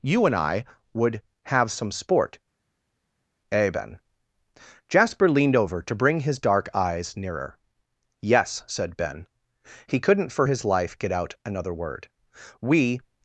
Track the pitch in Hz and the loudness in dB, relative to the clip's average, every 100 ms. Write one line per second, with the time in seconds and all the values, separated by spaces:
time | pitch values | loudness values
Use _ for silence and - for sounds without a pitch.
0 | 135 214 190 101 76 95 123 - _ 113 | 0 2 4 2 0 -2 -6 -20 _ -2
1 | 117 110 _ _ - 131 113 - 107 - | 0 -2 _ _ -2 0 0 -2 -8 -8
2 | - 175 - - _ _ _ _ _ _ | 0 2 2 -6 _ _ _ _ _ _
3 | _ _ _ _ _ 104 101 - 53 - | _ _ _ _ _ 0 2 -2 -8 -16
4 | _ _ _ _ _ - - - _ 180 | _ _ _ _ _ -20 -20 -20 _ 4
5 | 226 - 185 143 143 127 95 87 - 107 | 4 2 2 4 4 4 2 -4 -6 0
6 | 131 160 139 131 113 98 - 98 90 85 | 0 2 -2 -2 2 2 0 -2 0 -2
7 | 87 - 95 80 67 - _ _ _ _ | -6 -8 -6 -6 -8 -12 _ _ _ _
8 | _ _ 104 117 - - - - 87 87 | _ _ 2 2 2 -8 -10 -8 -8 -6
9 | 78 76 90 _ _ _ - - - 127 | -8 -8 -18 _ _ _ -20 -20 -4 0
10 | - 202 160 - 139 131 104 92 87 - | 2 2 2 0 0 0 0 0 0 -6
11 | 101 90 85 - - 95 90 85 82 58 | -4 -2 -4 -8 -8 -6 -6 -6 -8 -10
12 | - _ _ - - _ 117 160 123 127 | -16 _ _ -20 -20 _ 0 2 2 -2
13 | _ _ | _ _